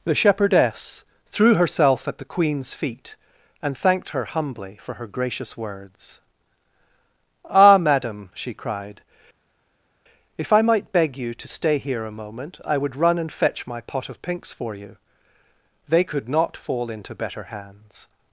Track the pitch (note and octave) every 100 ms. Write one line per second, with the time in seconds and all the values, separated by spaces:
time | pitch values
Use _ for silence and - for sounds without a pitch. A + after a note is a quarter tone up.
0 | - D3 G#3 G3 G3+ F3 A#2+ - - -
1 | _ _ _ - A3 G3 E3+ - C#3+ C3
2 | - - - - D#3 D3 B2+ - C#3+ A#2
3 | - - _ _ _ _ D3 C3+ F#3+ F#3
4 | - C#3+ G#2+ E3 D3 A2+ F#2+ G#2 - A2
5 | A2+ A2+ B2+ - A#2 - A2 G2 G2 _
6 | - - _ _ _ _ _ _ _ _
7 | _ _ _ _ - F#3+ G3+ G3 D#3+ C#3
8 | A#2+ G#2 G2 - B2+ G#2+ B2+ G2+ G2+ G#2
9 | _ _ _ _ _ _ _ _ _ _
10 | _ _ _ - D3+ G#3+ A3+ A3+ - F3
11 | D#3 C3+ A#2+ A#2+ - - D#3+ D3 B2+ A#2+
12 | A2 G#2+ G#2+ A2+ D3+ - - C#3+ C#3+ C3
13 | E3 E3+ D#3+ - D3+ - - A#2+ - C3+
14 | - C3 - F3 - - A#2 G#2 G2 -
15 | _ _ _ _ _ _ _ _ - E3
16 | F3+ D3 A2+ D3+ E3 - - B2 A#2+ G#2+
17 | - G#2+ G#2 - G2+ G#2+ G2+ G2+ G#2+ -
18 | - _ _